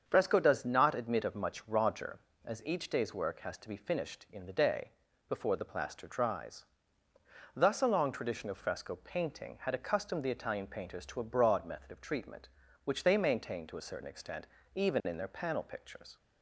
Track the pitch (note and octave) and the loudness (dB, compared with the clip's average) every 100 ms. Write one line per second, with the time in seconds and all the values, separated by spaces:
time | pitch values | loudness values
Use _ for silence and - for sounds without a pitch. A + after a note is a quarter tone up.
0 | _ F#3 F#3 G3 D3+ C3 B2 B2+ D3 B2 | _ 4 6 6 6 6 2 6 6 4
1 | A#2 A#2 G#2 G2+ F2+ - - A2 A2 - | 0 0 0 -2 -4 -4 0 4 4 0
2 | - - _ _ - A2+ C3+ F3 - C#3+ | -8 -10 _ _ -10 -8 -4 -4 0 0
3 | G#2+ G2+ E2 E2 F#2+ F#2 G#2+ G2 - D#3+ | 0 0 -2 -2 -8 -10 -10 -10 -2 -2
4 | D2+ - - G#2 F#2 F#2+ C#3+ C2+ - _ | -2 -10 -14 -12 -6 2 2 2 -6 _
5 | _ _ _ - A2+ F#2 - F2+ D2 - | _ _ _ -4 0 0 -2 -4 -4 -6
6 | F2 - A#2+ F2+ A1+ - _ _ _ _ | -10 -2 -2 -2 -8 -16 _ _ _ _
7 | _ _ _ - - - F3 A3+ B3+ F#3+ | _ _ _ -20 -16 2 2 4 2 4
8 | C#3+ - A#2+ A2+ G#2+ F#2+ - F2 - F#2 | 2 0 -2 -2 -4 -4 -2 -4 -6 -10
9 | - F3+ E3 - - A2+ - B2 - G3+ | -6 -4 -4 -6 -14 -6 -6 -4 0 -2
10 | - E3+ C3 A#2+ A#2+ G#2 G2 A2 F2+ F2+ | 0 -2 -2 -2 -2 -4 -4 -8 -8 -10
11 | - - A2 B2 A#2 F#2+ E2 D2+ - - | -8 -8 -2 4 6 6 0 -10 -10 -16
12 | - D3 - - - _ _ _ - C3+ | -6 -6 -6 -16 -16 _ _ _ -4 2
13 | F#3 G#3 E3+ A#2 - F#2 D#2+ E2+ - D#2 | 4 6 4 2 -2 -8 -6 -10 -8 -10
14 | C2+ - - D#2+ - - _ F#3+ G3 C3 | -10 -12 -10 -10 -10 -20 _ -2 2 2
15 | - E2 F#2+ - E3+ C#3 - - - - | 0 -4 -6 -6 -2 -2 -4 -12 -14 -18
16 | - - _ _ | -20 -20 _ _